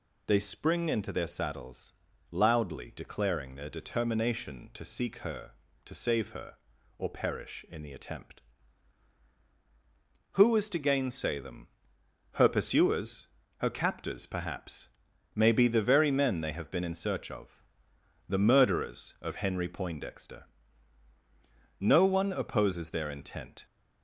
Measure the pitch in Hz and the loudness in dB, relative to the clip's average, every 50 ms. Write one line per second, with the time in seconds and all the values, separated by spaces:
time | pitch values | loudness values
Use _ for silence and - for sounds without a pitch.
0 | _ _ _ _ _ - 104 101 - - - _ - 156 170 170 170 165 131 110 | _ _ _ _ _ 2 2 2 2 0 -4 _ 0 0 0 2 0 0 0 0
1 | - - 85 90 85 82 - - 82 76 73 71 62 64 64 - - - _ _ | -2 -2 -2 -2 -2 -2 -2 -4 -4 -4 -4 -6 -10 -12 -12 -14 -16 -16 _ _
2 | _ _ _ _ _ _ 82 90 104 113 120 120 110 87 80 65 60 60 - - | _ _ _ _ _ _ 0 2 4 4 4 2 0 -2 -4 -8 -8 -10 -10 -12
3 | 80 - - - 104 98 90 76 67 65 67 69 73 76 76 80 - - - 120 | -10 -8 -4 -2 0 0 0 -2 -4 -8 -10 -10 -10 -8 -8 -10 -10 -4 -4 -2
4 | 120 117 113 110 113 120 117 - - - 69 60 57 55 - - 85 - - - | -2 0 0 0 0 -2 -2 -4 -8 -10 -12 -12 -14 -16 -14 -12 -10 -8 -4 -4
5 | 123 117 - - - 85 73 62 57 57 - _ _ _ _ _ _ - 90 - | -4 -4 -4 -6 -6 -6 -6 -6 -10 -14 -20 _ _ _ _ _ _ -10 -6 -2
6 | - 123 117 117 107 - - 67 55 50 - _ _ _ _ _ _ _ _ - | 0 2 2 0 0 -2 -6 -10 -10 -10 -16 _ _ _ _ _ _ _ _ -6
7 | 92 90 - - - 90 73 64 58 - - - - - 82 78 76 73 69 - | -6 -6 -4 -2 -4 -4 -4 -4 -10 -12 -14 -14 -14 -12 -12 -10 -10 -10 -10 -10
8 | - - 80 67 - _ - - _ - _ _ _ _ _ _ _ _ _ _ | -8 -8 -8 -10 -10 _ -20 -20 _ -20 _ _ _ _ _ _ _ _ _ _
9 | _ _ _ _ _ _ _ _ _ _ _ _ _ _ _ _ _ _ _ _ | _ _ _ _ _ _ _ _ _ _ _ _ _ _ _ _ _ _ _ _
10 | _ _ _ _ _ _ _ 185 208 233 226 220 202 - - 151 139 143 139 135 | _ _ _ _ _ _ _ 6 6 8 6 2 2 0 -4 0 2 2 2 2
11 | 131 127 123 - - 87 73 71 65 67 60 58 58 _ _ _ _ _ _ _ | 0 -2 -2 -2 -2 -2 -2 -2 -6 -10 -12 -12 -18 _ _ _ _ _ _ _
12 | _ _ _ _ _ _ _ - 127 117 - 110 98 - - 143 175 - 82 80 | _ _ _ _ _ _ _ 4 4 4 4 2 0 4 4 4 4 4 2 0
13 | 107 - - - - _ _ _ _ _ _ _ - 123 - - 160 185 190 - | -2 -6 -8 -10 -12 _ _ _ _ _ _ _ -4 -4 -2 0 -2 -2 -2 -4
14 | - 80 67 64 - - - 90 85 87 69 - _ - - - - - _ _ | -8 -8 -6 -6 -8 -6 -6 -6 -4 -6 -6 -8 _ -10 -10 -10 -12 -14 _ _
15 | _ _ _ _ _ _ _ 107 110 113 110 117 123 120 113 113 101 117 131 147 | _ _ _ _ _ _ _ 4 4 6 6 6 4 4 4 2 4 4 4 4
16 | 156 147 135 135 143 131 98 82 78 78 76 85 80 - - 90 90 85 82 - | 4 2 2 2 2 2 0 0 -2 -4 -4 -6 -8 -4 -4 -2 -2 -2 -4 -2
17 | - 104 98 87 - - 65 58 58 - _ _ _ _ _ _ _ _ _ _ | -2 -2 -2 -2 -4 -8 -10 -12 -12 -18 _ _ _ _ _ _ _ _ _ _
18 | _ _ _ _ _ - 98 95 101 110 127 139 131 104 92 80 67 60 62 - | _ _ _ _ _ -2 0 4 6 6 8 8 8 6 4 0 0 -4 -6 -10
19 | - - - _ - 82 82 - - 98 92 92 90 85 - - 95 87 82 73 | -10 -10 -12 _ -6 -6 -4 -2 -2 -2 0 0 -2 -4 -2 -4 -4 -4 -4 -6
20 | - 62 - - - - 60 57 - _ _ _ _ _ _ _ _ _ _ _ | -8 -10 -10 -12 -14 -14 -14 -16 -18 _ _ _ _ _ _ _ _ _ _ _
21 | _ - _ _ _ _ _ _ _ _ _ _ _ _ _ _ 98 107 131 165 | _ -20 _ _ _ _ _ _ _ _ _ _ _ _ _ _ 4 6 6 6
22 | 190 196 185 190 196 196 185 143 117 - - 113 104 98 87 87 80 - - 82 | 6 6 4 2 2 0 -2 -4 -4 0 2 2 4 4 2 0 -4 -4 -4 -4
23 | 78 76 71 71 67 - - 78 64 - - - - _ _ _ _ _ _ _ | -4 -4 -6 -8 -10 -8 -8 -8 -10 -10 -16 -20 -20 _ _ _ _ _ _ _